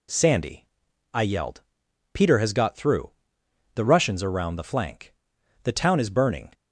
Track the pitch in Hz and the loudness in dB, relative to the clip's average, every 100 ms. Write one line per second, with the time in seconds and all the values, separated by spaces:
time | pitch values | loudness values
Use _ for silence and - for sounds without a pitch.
0 | - - 165 117 71 67 _ _ _ _ | -8 0 2 2 -2 -14 _ _ _ _
1 | _ 117 107 95 65 - _ _ _ _ | _ -4 -2 -2 -6 -10 _ _ _ _
2 | _ - 190 120 110 101 113 - 147 98 | _ 0 4 4 2 0 -2 -2 -2 -2
3 | - _ _ _ _ _ _ - 110 170 | -4 _ _ _ _ _ _ -4 4 4
4 | - 92 95 92 85 85 - 131 82 55 | 2 -4 -4 -4 -4 -6 -6 -6 -6 -10
5 | - _ _ _ _ _ - - 175 175 | -20 _ _ _ _ _ -4 0 0 2
6 | 110 98 131 76 - _ _ | 0 0 0 -2 -10 _ _